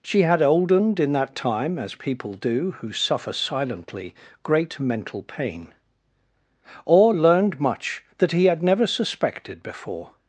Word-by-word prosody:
She 200 -3 +2
had 170 -1 +3
oldened 185 +7 +3
in 145 -2 +1
that 135 -1 -2
time 130 +8 -3
as - - -8
people 125 -7 -7
do 125 - -2
who 115 -10 -11
suffer - - -2
silently 95 -9 -5 0.3
great 155 0 -1
mental 120 -6 -5
pain; 85 0 -8 1.1
or 200 +8 +7
learned 175 -1 +3
much 135 -4 -3
that 180 -3 +2
he 180 +2 +3
had 170 -3 +3
never 190 +6 +3
suspected 225 +2 -3
before. - - -11
160 Hz, 140 wpm, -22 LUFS, 125-180 Hz, 1.1 s, or